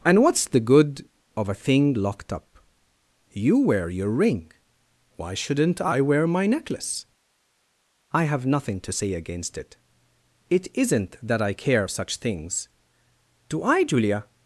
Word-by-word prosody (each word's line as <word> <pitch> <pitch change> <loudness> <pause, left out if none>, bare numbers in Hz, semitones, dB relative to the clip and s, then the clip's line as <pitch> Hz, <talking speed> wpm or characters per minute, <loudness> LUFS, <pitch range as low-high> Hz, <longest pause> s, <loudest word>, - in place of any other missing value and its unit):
And 180 +8 +7
what's 335 +2 +5
the 130 - +2
good 140 +4 +4 0.3
of 110 -2 -3
a 100 - -2
thing 140 +7 +3
locked 100 -3 -4
up? - - -13 0.7
You 120 - +3
wear 100 - +2
your 95 +3 -4
ring; 85 -7 0 0.6
why 85 +3 -9
shouldn't 150 - 0
I 130 - +1
wear 145 +3 +3
my 180 +4 +1
necklace?" 265 +9 -3 1.1
"I 165 - +2
have 145 -5 -2
nothing 135 -7 -1
to 95 - -9
say 100 0 -2
against 85 0 -8
it." - - -13 0.7
"It 180 +1 +1
isn't 120 - 0
that 115 0 -1
I 100 -2 -1
care - - +1
such - - -4
things. 95 -3 -5 0.8
Do 155 - -5
I, 315 +9 +4
Julia?" 105 - 0
125 Hz, 150 wpm, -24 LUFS, 100-155 Hz, 1.1 s, And